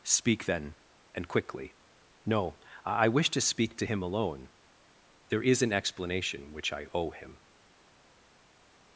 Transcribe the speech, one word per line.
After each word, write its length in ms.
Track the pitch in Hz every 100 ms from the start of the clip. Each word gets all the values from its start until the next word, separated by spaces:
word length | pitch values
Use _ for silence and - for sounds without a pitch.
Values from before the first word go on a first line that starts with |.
"Speak 420 | - - 123 110
then, 320 | - 87 73 - - _ _
and 140 | - 85
quickly." 480 | 120 - - - - _ _ _ _
"No; 340 | 104 110 87 - - -
I 240 | - 110 113
wish 220 | 127 165
to 120 | 135
speak 360 | - - 113 -
to 80 |
him 220 | 101 104
alone. 460 | 90 104 98 69 65 _ _ _ _ _ _ _ _
There 120 | 110
is 220 | 127 127
an 100 | 117
explanation 760 | 101 - - 87 92 - 69 69
which 200 | 76 -
I 140 | 73 73
owe 160 | 87 82
him." 320 | - - 76 - _ _ _ _ _ _ _ _ _ _ _ _ _ -